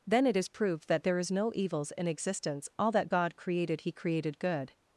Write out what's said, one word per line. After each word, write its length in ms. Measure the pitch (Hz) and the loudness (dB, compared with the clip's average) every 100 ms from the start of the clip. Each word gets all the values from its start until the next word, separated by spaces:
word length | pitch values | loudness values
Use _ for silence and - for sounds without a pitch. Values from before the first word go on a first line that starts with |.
Then 200 | - 226 | 2 4
it 100 | 269 | 4
is 140 | 190 180 | 2 0
proved 380 | - 208 160 - | -2 0 0 0
that 160 | 160 | 0
there 160 | 185 180 | 2 0
is 120 | 175 | 0
no 200 | 190 226 | 0 0
evils 360 | 226 190 156 147 - | 0 -2 -2 -4 -4
in 100 | 175 | -4
existence; 600 | 156 190 190 165 143 - - | -2 -4 -4 -4 -4 -8 -2
all 140 | 214 | 2
that 180 | 214 175 | 2 2
God 280 | 180 175 | 0 0
created, 460 | - - 175 170 160 | -4 -2 0 0 -2
He 120 | 175 | -4
created 480 | - 175 160 156 147 | -4 -2 0 -2 -4
good. 340 | 180 160 135 _ _ | -2 -2 -6 _ _